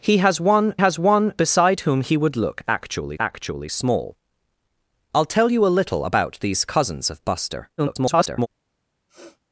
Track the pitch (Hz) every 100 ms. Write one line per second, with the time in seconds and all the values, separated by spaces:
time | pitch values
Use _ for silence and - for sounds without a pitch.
0 | - 208 190 165 175 214 214 - 190 170
1 | 180 208 214 - 160 - 180 190 160 135
2 | 127 156 156 123 92 - - 110 - -
3 | 73 76 110 - - 73 76 - 127 107
4 | 57 - _ _ _ _ _ _ _ _
5 | _ 147 156 220 233 240 196 180 185 80
6 | 90 - - - 101 95 - 160 135 73
7 | - 82 - 90 - 64 - - 143 -
8 | 127 - - - 120 _ _ _ _ _
9 | _ - - _ _